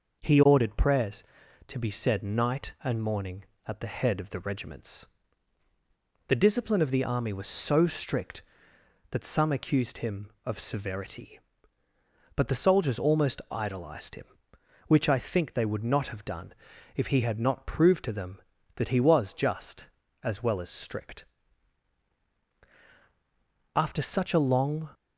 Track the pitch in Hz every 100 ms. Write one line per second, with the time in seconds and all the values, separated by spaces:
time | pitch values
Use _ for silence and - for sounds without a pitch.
0 | _ _ - 147 143 143 113 - 143 139
1 | 104 - - - - - - 123 113 -
2 | 131 110 101 110 120 131 - - 135 113
3 | 110 104 95 95 - _ - - 101 -
4 | 127 98 92 95 101 101 - 73 - -
5 | - _ _ _ _ _ _ _ _ _
6 | _ _ - 123 202 240 - 208 143 131
7 | 120 123 113 98 - - - 147 170 -
8 | - 120 - - _ _ _ _ _ _
9 | _ 110 - - 156 139 - 139 123 -
10 | 117 101 104 _ - 110 - 104 101 95
11 | 95 - - - _ _ _ _ _ _
12 | _ _ _ - 135 127 190 190 165 113
13 | 147 156 143 - - 110 107 95 80 76
14 | - - - _ _ _ _ _ _ 156
15 | - 131 - 180 147 - 110 104 117 143
16 | 127 113 - 85 95 - - - - -
17 | 127 135 117 107 120 120 - - 170 180
18 | - 104 92 98 _ _ _ - 117 127
19 | 135 156 98 - 131 95 - - - _
20 | _ _ 123 101 117 98 87 - - 104
21 | - - - _ _ _ _ _ _ _
22 | _ _ _ _ _ _ _ _ - _
23 | _ _ _ _ _ _ _ - 156 -
24 | - - 185 165 135 127 139 151 156 -
25 | _